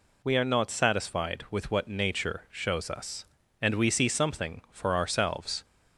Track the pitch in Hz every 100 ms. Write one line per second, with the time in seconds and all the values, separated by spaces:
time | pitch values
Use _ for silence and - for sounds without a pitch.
0 | _ _ 135 131 127 123 110 - 120 101
1 | - 90 82 90 - 104 - 104 - 98
2 | 98 90 - - - - - 85 - -
3 | - - - _ _ _ 110 107 113 -
4 | 123 - 151 - 82 82 - - 95 90
5 | 87 - 95 - - - _ _ _